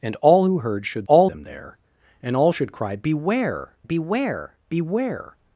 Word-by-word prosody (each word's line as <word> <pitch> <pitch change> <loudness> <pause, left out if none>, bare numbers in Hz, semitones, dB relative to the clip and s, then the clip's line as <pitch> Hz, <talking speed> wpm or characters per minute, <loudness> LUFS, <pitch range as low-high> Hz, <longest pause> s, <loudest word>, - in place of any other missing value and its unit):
And 110 -4 -6
all 175 +6 +6
who 185 -1 +1
heard 105 -6 -5
should 105 -1 -6
all 170 - +6
them 190 - -3
there, - - -17 0.4
And 125 +1 -3
all 160 +5 +4
should 140 -5 -4
cry, 105 -3 -7
Beware 155 - -3
Beware! 195 +10 -4
Beware! 175 +10 -4
160 Hz, 160 wpm, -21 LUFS, 120-185 Hz, 0.4 s, all